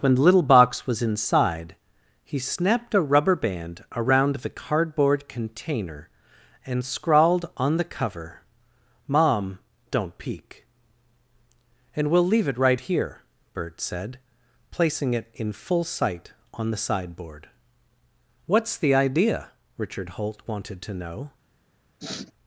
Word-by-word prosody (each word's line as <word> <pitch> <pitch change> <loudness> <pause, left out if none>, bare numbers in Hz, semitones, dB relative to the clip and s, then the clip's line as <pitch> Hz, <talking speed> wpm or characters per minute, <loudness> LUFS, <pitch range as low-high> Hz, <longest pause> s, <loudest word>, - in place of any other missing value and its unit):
When 135 -2 +5
the 130 - +2
little 180 +4 +8
box 125 -4 +7
was 120 -2 -1
inside, 100 -6 +1 0.5
he 140 - -5
snapped 210 - 0
a 200 - +6
rubber 150 +4 +4
band 85 - -5
around 135 +4 +3
the - - -6
cardboard 150 -3 0
container 110 - -6 0.6
and 125 -1 -3
scrawled 165 +6 +3
on 140 +5 +1
the 175 - +1
cover 85 - -7 0.7
"Mom, 125 -11 +2 0.3
Don't - - -2
peek!" - - -11 1.3
"And 150 0 0
we'll 175 +2 +5
leave 215 +3 +2
it 135 -3 -2
right 130 -1 +4
here," 175 +8 -3 0.3
Bert 85 -1 -8
said, 100 +8 -5 0.5
placing 155 -6 0
it 115 -1 -4
in 105 -2 -5
full 170 - -1
sight 90 - -4 0.2
on 115 0 -4
the 110 - -3
sideboard. 85 -7 -5 1.0
"What's 220 +4 +1
the 140 -5 +3
idea?" 135 - +2 0.3
Richard 95 -2 -7
Holt 105 +3 -7
wanted 105 -3 -7
to 105 - -8
know. 90 - -9
130 Hz, 125 wpm, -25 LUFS, 105-155 Hz, 1.3 s, little